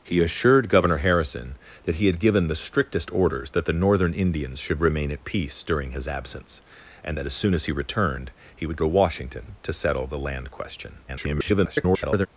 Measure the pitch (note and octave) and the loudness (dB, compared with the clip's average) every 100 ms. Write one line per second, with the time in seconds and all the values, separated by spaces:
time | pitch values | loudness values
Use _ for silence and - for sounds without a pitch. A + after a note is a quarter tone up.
0 | - F2 E2+ - B2 C3+ A2 G2 F2 D#2 | 0 2 2 2 4 4 6 4 4 2
1 | F#2 F2 D2+ - A#1+ C2+ - - - E2 | 2 2 0 -6 -10 -14 -18 -8 -4 0
2 | G2 E2+ G#2+ G2+ E2 D#2 - - - G2 | 0 4 2 4 2 -2 -2 -2 -2 -4
3 | - F#2+ F2 C2+ - F2 E2 E2 F#2+ G2+ | -2 0 0 0 -4 -2 0 2 2 4
4 | F2 F2 F#2 D#2 C2 C2 - D2+ E2 D#2 | 2 2 0 0 -4 -6 -4 0 2 2
5 | D2 D2 - G#2 D2 - - D#2 C2+ C2+ | -2 -6 -4 -4 -2 -6 -2 -4 -4 -6
6 | B1+ C#2 - - - - - - - - | -6 -6 -6 -8 -10 -14 -14 -20 -20 -14
7 | - D2+ C#2 - G#2 F2 - C#2+ C#2+ A2+ | -8 -6 -4 0 2 2 0 -2 -2 0
8 | F2 B1+ C2 - - - D#2 D#2 D#2+ F#2 | 0 -2 -10 -16 -20 -8 -6 0 2 4
9 | F2+ - B1+ - - - - - D#2+ C2+ | 4 0 -10 -10 -14 -10 -4 0 0 0
10 | C2 C#2 C#2 C2 B1+ - - - - - | -4 -4 -4 -6 -10 -12 -12 -12 -14 -16
11 | - C2 C#2+ D2 - G2 F#2 - F2+ F#2 | -12 -8 -4 -2 2 2 2 2 2 2
12 | - G2+ G2 | 2 0 0